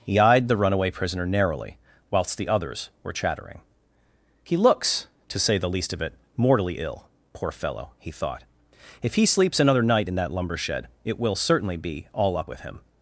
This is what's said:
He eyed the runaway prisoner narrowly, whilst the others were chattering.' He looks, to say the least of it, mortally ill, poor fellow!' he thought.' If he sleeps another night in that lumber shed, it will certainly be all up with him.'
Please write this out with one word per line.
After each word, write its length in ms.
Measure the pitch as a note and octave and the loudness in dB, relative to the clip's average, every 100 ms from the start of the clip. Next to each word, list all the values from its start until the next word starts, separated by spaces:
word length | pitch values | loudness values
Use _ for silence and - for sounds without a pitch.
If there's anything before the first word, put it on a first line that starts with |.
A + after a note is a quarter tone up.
He 140 | - G2+ | 2 4
eyed 300 | G#2+ B2+ A#2+ | 8 6 4
the 100 | G#2+ | 2
runaway 340 | G2 G2 F#2+ | 2 2 0
prisoner 340 | - F#2 F#2 | -2 -4 -2
narrowly, 520 | F2+ G2+ F#2+ C#2+ G#1 - _ _ _ | -2 2 0 -2 -10 -16 _ _ _
whilst 280 | G2 F2+ - | -2 -2 -4
the 120 | F#2 | -2
others 400 | G#2+ D#2 - - _ | -2 -2 -10 -14 _
were 100 | F#2 | -10
chattering.' 480 | - F2+ D2+ - - _ _ _ _ _ _ _ _ | -4 -4 -4 -10 -20 _ _ _ _ _ _ _ _
He 140 | - E3+ | -4 2
looks, 500 | A#3+ - - - - _ _ | 4 4 0 -4 -8 _ _
to 100 | G2 | -2
say 200 | - G2+ | 2 2
the 120 | F2+ | 0
least 220 | F#2 - | -2 -4
of 80 | E2+ | -6
it, 140 | E2 - _ - | -6 -8 _ 0
mortally 400 | B2 B2+ F2+ E2 | 4 4 2 -4
ill, 300 | D#2 - - _ _ | -8 -8 -16 _ _
poor 180 | - E2+ | -8 -8
fellow!' 380 | - D#2 A1+ - _ | -4 -6 -6 -12 _
he 120 | - | -16
thought.' 320 | - D2 B1 - _ _ _ - - | -6 -6 -8 -16 _ _ _ -20 -6
If 140 | B2 - | -2 2
he 100 | A3 | 2
sleeps 340 | - F#3 - | 4 2 4
another 220 | C#3 C3 | 4 6
night 260 | A#2 A2+ G2 | 4 2 2
in 80 | F#2 | -2
that 160 | E2+ | -2
lumber 240 | F#2 F2+ E2 | -2 -4 -4
shed, 320 | - C2+ - _ | -4 -6 -8 _
it 160 | A2+ - | -8 -4
will 160 | A2+ F#2+ | -2 -2
certainly 400 | - E3 G2+ F2 | 0 0 0 -6
be 320 | E2 D2+ - | -6 -8 -8
all 240 | - G2 E2+ | 0 0 0
up 120 | D#2 | -6
with 120 | - | -10
him.' 220 | B1 - _ _ | -12 -14 _ _